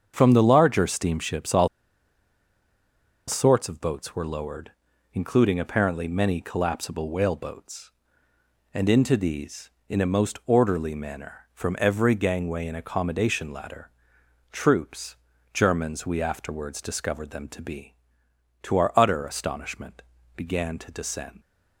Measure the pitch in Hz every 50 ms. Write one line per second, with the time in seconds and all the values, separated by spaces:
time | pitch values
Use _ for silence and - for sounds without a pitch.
0 | _ _ _ - 135 123 123 117 110 113 127 147 165 147 - 101 90 82 - -
1 | - 87 80 78 - - - 78 - - - 92 87 90 _ _ _ _ _ _
2 | _ _ _ _ _ _ _ _ _ _ _ _ _ _ _ _ _ _ _ _
3 | _ _ _ _ _ - - - - 135 131 117 - - 82 78 - 82 76 69
4 | - - - 90 82 78 78 76 76 73 73 76 78 - _ _ _ _ _ _
5 | _ _ _ 95 90 - - 123 120 101 90 87 82 - - 110 101 92 85 82
6 | 85 82 85 98 101 101 90 82 - - - 87 90 85 - - - - 85 82
7 | 80 80 80 90 101 98 87 80 78 76 71 65 _ - - - - _ _ _
8 | _ _ _ _ _ _ _ _ _ _ _ _ _ _ _ 98 95 98 110 131
9 | 131 - 139 104 92 85 76 73 73 78 - - - _ _ _ _ _ - 101
10 | 95 90 92 101 107 - - - _ - 120 120 123 104 90 82 78 80 76 76
11 | 73 73 71 69 71 - - - _ _ _ - - 90 92 - - 104 101 107
12 | 113 120 117 98 101 92 92 90 90 85 82 85 82 82 80 82 - - - 95
13 | 90 85 80 87 107 120 - - - 73 69 69 - - - - - _ _ _
14 | _ _ _ _ _ _ _ _ _ _ - - - 151 135 90 73 _ - -
15 | - - - _ _ _ _ _ _ _ _ - 107 95 87 82 80 78 78 76
16 | - 90 85 82 82 80 78 - - - 78 78 76 73 71 - - - - -
17 | - 85 76 69 76 73 - 73 73 71 - - 82 82 76 71 67 _ _ _
18 | _ _ _ _ _ _ _ _ _ _ _ _ - - 98 92 87 - - 117
19 | 117 107 90 73 71 71 - - - - 69 71 - - - - 73 64 _ -
20 | _ _ _ _ _ _ _ - 87 82 92 87 85 82 82 - - - 82 -
21 | 73 - - - 69 71 - - _ _ _ _ _ _ _ _